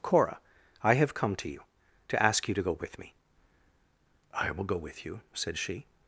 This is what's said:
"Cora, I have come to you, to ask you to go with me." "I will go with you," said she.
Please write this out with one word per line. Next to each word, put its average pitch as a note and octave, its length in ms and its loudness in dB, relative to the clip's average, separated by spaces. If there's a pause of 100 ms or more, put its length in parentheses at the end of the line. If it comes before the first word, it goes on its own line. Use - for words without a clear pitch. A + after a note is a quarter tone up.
"Cora, - 380 2 (440)
I A2 120 8
have C#3+ 180 2
come G#2 240 0
to - 120 -8
you, C#2 120 -12 (480)
to - 120 0
ask G#2+ 260 4
you A2 60 -2
to F#2+ 100 0
go F2 100 0
with - 260 -10
me." - 160 -16 (1160)
"I - 180 -2
will F2 120 -6
go G2 140 0
with D2+ 280 -10
you," F#2+ 160 -10 (120)
said - 240 -6
she. F#2+ 300 -8 (200)